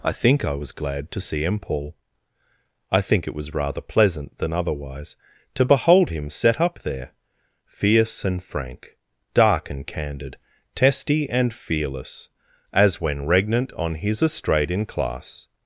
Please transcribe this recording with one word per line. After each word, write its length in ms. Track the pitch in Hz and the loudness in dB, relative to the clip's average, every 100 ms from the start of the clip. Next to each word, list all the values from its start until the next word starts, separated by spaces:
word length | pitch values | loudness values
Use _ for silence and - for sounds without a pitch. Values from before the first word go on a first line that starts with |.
I 80 | - | -4
think 320 | - - 143 | 2 2 2
I 100 | 80 | 0
was 180 | 71 71 | -4 -6
glad 400 | - 73 71 73 | -6 -4 -4 -6
to 100 | - | -8
see 240 | - 76 | -4 -2
M. 140 | 78 104 | -2 -4
Paul; 360 | - 76 73 - _ _ _ _ _ _ _ _ _ | -4 -6 -6 -14 _ _ _ _ _ _ _ _ _
I 100 | 98 | 0
think 260 | - 98 - | 2 0 0
it 80 | |
was 180 | 73 73 | -6 -6
rather 280 | 76 71 - | -4 -2 -4
pleasant 560 | - - 104 80 71 - | -2 4 4 2 -10 -6
than 120 | 80 | -2
otherwise, 640 | 85 85 73 69 67 73 - _ _ _ | -2 -2 -4 -8 -10 -12 -16 _ _ _
to 120 | - | 0
behold 440 | 127 139 - 185 160 | 4 4 6 6 6
him 200 | 82 73 | -2 -4
set 300 | - 113 113 | 2 2 2
up 200 | 170 - | -2 -2
there, 320 | - 65 64 _ _ _ _ _ | -8 -6 -10 _ _ _ _ _
fierce 600 | _ - 104 110 113 - | _ -2 2 4 2 -2
and 160 | 95 90 | -2 -4
frank, 560 | - 78 64 65 - _ _ _ _ | -4 -6 -6 -12 -20 _ _ _ _
dark 360 | - 110 82 - | 4 4 4 -2
and 160 | 69 | -8
candid, 520 | 67 - 73 71 69 - _ _ _ | -6 -6 -6 -8 -10 -14 _ _ _
testy 540 | - 135 - - 151 147 | 2 2 2 -2 -2 0
and 240 | 123 123 | 0 0
fearless, 760 | - - 78 71 67 - - - _ _ _ _ | -4 -4 -2 -2 -6 -10 -12 -16 _ _ _ _
as 260 | 95 101 - | 4 4 4
when 280 | 80 71 71 | -4 -2 2
regnant 440 | 92 104 117 131 | 2 2 -2 -2
on 220 | - 82 | -4 -2
his 260 | 78 101 107 | -2 -2 0
estrade 480 | 156 - - 78 76 | 0 0 0 0 0
in 140 | 92 | -2
class. 640 | 110 - 64 62 - - - _ | -4 -4 -4 -4 -12 -16 -18 _